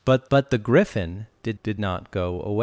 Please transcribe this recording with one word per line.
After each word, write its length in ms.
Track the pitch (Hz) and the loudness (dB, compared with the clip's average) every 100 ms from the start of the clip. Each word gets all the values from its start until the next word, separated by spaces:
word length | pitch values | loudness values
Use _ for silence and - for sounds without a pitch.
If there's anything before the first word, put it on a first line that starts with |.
But 240 | - 131 - | 2 0 4
but 220 | 139 139 | 2 2
the 80 | 120 | -2
Griffin 680 | 104 135 208 110 85 92 110 _ | 4 4 4 -4 -6 -8 -14 _
did 180 | 117 104 | -8 -6
did 180 | 110 104 | -6 -4
not 300 | 101 90 - | -4 -4 -6
go 320 | 98 90 87 | -4 -4 -4
away. 100 | - 104 | -4 -4